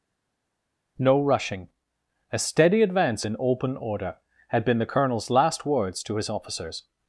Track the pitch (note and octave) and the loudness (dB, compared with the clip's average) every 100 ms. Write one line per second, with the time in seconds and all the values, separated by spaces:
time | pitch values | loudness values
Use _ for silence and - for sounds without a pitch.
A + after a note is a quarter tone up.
0 | _ _ _ _ _ _ _ _ _ - | _ _ _ _ _ _ _ _ _ 0
1 | C3 C#3 C#3+ A#2+ - G2 F2 _ _ _ | 4 4 4 0 0 -8 -12 _ _ _
2 | _ _ _ A2+ - - E3 A3 G#3 F#3 | _ _ _ -6 -2 4 6 6 2 2
3 | D#3 A2 G#2+ A2 B2+ B2+ C3 C3+ A2+ G2+ | 0 -2 -4 -2 -2 0 -2 -4 -6 -6
4 | F#2 - _ _ _ A#2+ A2+ A#2 A2+ - | -6 -10 _ _ _ 0 2 0 0 0
5 | C3+ A#2 - B2 D#3+ - C#3+ C#3 F#2+ F2 | 0 -2 2 2 2 0 -2 0 -2 -6
6 | - G#2+ G2+ G#2 - - E2 - _ _ | -6 -4 -4 -8 -8 -10 -10 -12 _ _